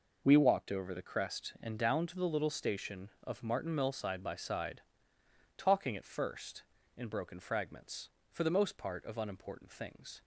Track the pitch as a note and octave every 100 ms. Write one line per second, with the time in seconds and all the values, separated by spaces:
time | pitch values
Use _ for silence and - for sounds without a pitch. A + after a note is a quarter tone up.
0 | _ _ C#3 D3 C#3 F#2+ - G2 F#2 F2+
1 | - G#2+ F#2+ - - - A2+ A2 A#2 C#3
2 | E3+ F3+ F3+ D3+ D3+ - A#2+ G2+ - F#2+
3 | G2 _ - A#2 A2+ B2 E3 D#3 C3+ -
4 | G2 F#2 F#2 E2+ - G2 E2 - _ _
5 | _ _ _ _ _ - - G3 C3+ G2+
6 | - - A2+ - - - - _ _ -
7 | A#2 G#2+ F2+ F2+ - A2 F2+ - - -
8 | - _ _ - E3 F3+ G3+ - G2 F2+
9 | - A2+ G#2+ F#2+ - - - - G2 -
10 | C3 -